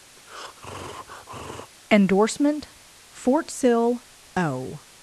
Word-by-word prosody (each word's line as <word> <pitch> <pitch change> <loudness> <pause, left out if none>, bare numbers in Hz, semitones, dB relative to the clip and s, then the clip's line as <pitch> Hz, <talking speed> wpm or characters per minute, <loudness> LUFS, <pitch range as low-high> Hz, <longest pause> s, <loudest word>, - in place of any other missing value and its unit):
Endorsement, 220 +9 +3 0.4
Fort 295 +6 -1
Sill, 240 -1 +1 0.3
O. 150 -4 -4
230 Hz, 50 wpm, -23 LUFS, 190-255 Hz, 0.4 s, Endorsement